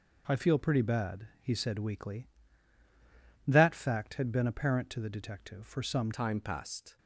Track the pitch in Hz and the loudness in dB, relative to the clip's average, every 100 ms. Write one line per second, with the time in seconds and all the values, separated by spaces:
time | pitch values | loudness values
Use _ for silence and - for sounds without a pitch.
0 | _ _ - 135 170 151 - 139 113 117 | _ _ -2 2 4 4 4 2 4 0
1 | 95 92 110 - - 117 120 104 107 101 | 0 -6 -14 -10 -4 -2 -2 -2 -4 -4
2 | - 107 - - - - _ _ - _ | -8 -10 -12 -20 -20 -20 _ _ -20 _
3 | - - - - - 139 160 - - 110 | -20 -20 -20 -8 4 8 8 4 -4 -4
4 | - - 127 120 120 - 147 127 123 - | -4 -4 -2 0 0 0 0 0 -2 -6
5 | 107 104 95 101 - 98 107 - 117 135 | -6 -8 -10 -14 -14 -16 -10 -8 -4 -2
6 | 113 110 113 107 104 76 - - - - | -2 -2 -2 -2 -4 -8 -8 -14 -16 -20